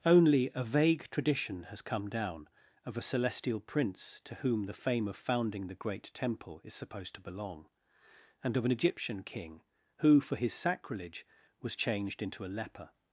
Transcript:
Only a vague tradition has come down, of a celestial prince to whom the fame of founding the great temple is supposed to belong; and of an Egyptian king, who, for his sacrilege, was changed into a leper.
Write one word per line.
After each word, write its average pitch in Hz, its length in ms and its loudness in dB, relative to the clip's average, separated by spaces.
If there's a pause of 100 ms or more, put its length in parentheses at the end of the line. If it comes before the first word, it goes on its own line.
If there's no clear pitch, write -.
Only 160 500 8
a 131 80 -2
vague 151 480 2
tradition 117 520 0
has - 200 -12
come 101 260 -4
down, 95 380 -4 (400)
of 113 100 -6
a 117 60 -4
celestial 120 560 -2
prince - 640 -4
to - 120 -14
whom 117 280 0
the 101 100 -6
fame 120 340 0
of 98 80 -6
founding 110 520 -2
the 92 80 -8
great 101 400 -6
temple 110 480 -4
is - 100 -14
supposed - 400 -10
to 101 80 -18
belong; 92 460 -10 (760)
and 123 140 0
of 117 80 0
an 123 60 4
Egyptian 120 500 0
king, 82 400 -12 (360)
who, 151 240 8
for - 160 -4
his 110 160 -2
sacrilege, 110 760 -6 (340)
was 113 140 -6
changed 101 480 -2
into 95 220 -6
a 92 80 -8
leper. 107 380 -10 (220)